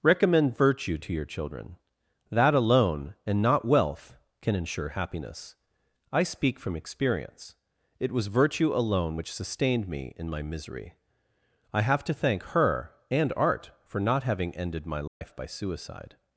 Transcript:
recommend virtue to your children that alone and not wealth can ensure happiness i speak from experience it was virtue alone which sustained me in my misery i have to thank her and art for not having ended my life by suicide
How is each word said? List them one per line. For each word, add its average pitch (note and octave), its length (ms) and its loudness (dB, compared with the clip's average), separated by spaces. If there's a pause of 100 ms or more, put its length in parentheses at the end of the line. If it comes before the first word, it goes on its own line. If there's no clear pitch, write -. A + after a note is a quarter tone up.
recommend D#3+ 540 4
virtue C3 400 2
to E2 160 -6
your D2+ 140 -4
children C#2+ 480 -8 (560)
that B2+ 240 4
alone A2 580 4 (140)
and G#2 120 2
not A#2 260 2
wealth A2 520 0 (240)
can G#2+ 140 0
ensure E2 340 -4
happiness D#2+ 680 -8 (540)
i D#3 120 2
speak C#3 360 -2
from F2+ 160 -4
experience - 800 -4 (460)
it - 120 -2
was A#2 140 0
virtue C3+ 480 2
alone F#2 460 0
which E2 180 -6
sustained A#2+ 540 -2
me C#2 280 -8
in E2 140 -6
my D2+ 140 -4
misery D2+ 500 -10 (800)
i G#2+ 80 0
have C3+ 220 0
to E3 100 -2
thank A2+ 300 0 (100)
her F2 380 2 (180)
and C#3+ 260 0
art - 360 -2 (140)
for - 140 -4
not B2 220 0
having F#2 320 -2
ended E2 320 -4
my D2+ 140 -4
life - 340 -12
by C2 140 -10
suicide - 680 -8 (220)